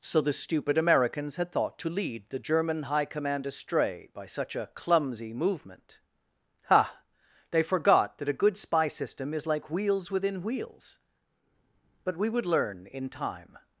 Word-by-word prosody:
So 160 Hz, -, +3 dB
the 145 Hz, -1 st, +1 dB
stupid 150 Hz, 0 st, +2 dB
Americans 145 Hz, -2 st, +3 dB
had 175 Hz, 0 st, -3 dB
thought -, -, -2 dB
to 165 Hz, -, -2 dB
lead 160 Hz, -, -5 dB
the 130 Hz, -, -5 dB
German 160 Hz, +1 st, 0 dB
High 145 Hz, +1 st, 0 dB
Command 140 Hz, -2 st, -3 dB
astray 140 Hz, -, 0 dB
by -, -, -10 dB
such -, -, -3 dB
a -, -, -5 dB
clumsy 130 Hz, -10 st, +1 dB
movement? 145 Hz, -, -4 dB, 0.7 s
Ha! -, -, +5 dB, 0.5 s
They 165 Hz, -, +4 dB
forgot 165 Hz, +1 st, +4 dB
that 145 Hz, -, -7 dB
a 145 Hz, -, +2 dB
good 200 Hz, +8 st, +3 dB
spy 160 Hz, -6 st, +3 dB
system 140 Hz, -1 st, -1 dB
is 155 Hz, -2 st, -3 dB
like 155 Hz, -1 st, -2 dB
wheels 195 Hz, +1 st, 0 dB
within 195 Hz, -1 st, -1 dB
wheels. 265 Hz, -, -6 dB, 1.1 s
But 185 Hz, -2 st, -3 dB
we 210 Hz, +4 st, 0 dB
would 240 Hz, -3 st, -2 dB
learn 100 Hz, -, 0 dB
in 130 Hz, +2 st, -7 dB
time. -, -, -8 dB
160 Hz, 160 wpm, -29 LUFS, 140-180 Hz, 1.1 s, Ha